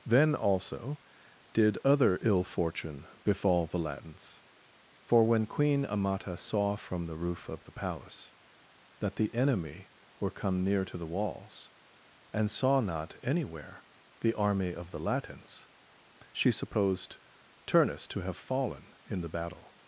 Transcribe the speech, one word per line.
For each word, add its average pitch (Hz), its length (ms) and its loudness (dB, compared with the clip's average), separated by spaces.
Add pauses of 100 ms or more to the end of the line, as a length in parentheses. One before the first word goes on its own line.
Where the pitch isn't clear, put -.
Then 147 280 6
also 107 640 0 (540)
did 107 300 6
other 135 380 6
ill 95 220 4
fortune 82 600 -4 (180)
befall 90 440 2
the 87 120 -4
Latins, 78 640 -8 (640)
for 117 220 6
when 113 200 4
Queen 143 400 2
Amata 98 520 -2
saw 101 380 0
from 87 300 -4
the 80 120 -6
roof 87 320 -4
of 80 160 -10
the - 60 -18
palace - 640 -8 (680)
that 104 180 -2
the 110 160 0
enemy 95 560 -2 (300)
were 95 120 -2
come 92 320 -2
near 98 220 2
to 95 120 -10
the 85 100 -6
walls, 98 600 -6 (640)
and 110 160 0
saw 135 300 2
not 82 420 -4
anywhere 113 640 -4 (360)
the 113 140 2
army 98 380 2
of 87 180 -8
the 78 80 -8
Latins, - 680 -6 (640)
she - 200 2
supposed 98 680 0 (500)
Turnus 117 420 2
to 98 120 -4
have 90 160 -4
fallen 101 580 -6 (120)
in 95 140 -4
the 82 80 -4
battle. 85 460 -8 (120)